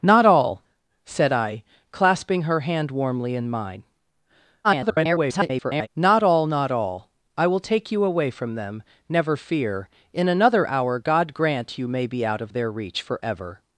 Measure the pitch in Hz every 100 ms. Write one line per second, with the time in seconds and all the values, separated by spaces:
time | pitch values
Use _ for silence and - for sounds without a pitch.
0 | 180 220 220 165 127 - _ _ _ _
1 | - - 143 127 107 107 _ _ _ -
2 | 190 185 - 185 160 160 143 165 151 135
3 | 135 127 123 123 120 117 101 95 - _
4 | _ _ _ _ _ _ - 165 113 160
5 | 160 170 143 180 185 131 127 143 110 -
6 | 185 214 202 165 156 147 135 123 101 92
7 | - _ _ - 175 185 - 220 220 208
8 | 196 170 143 - 120 113 101 107 - _
9 | _ 170 156 147 - 160 113 98 95 _
10 | _ - 180 180 233 233 - 135 127 123
11 | 156 160 165 - 156 135 117 - 123 127
12 | 123 123 110 107 110 113 117 107 98 -
13 | - 127 113 92 90 98 _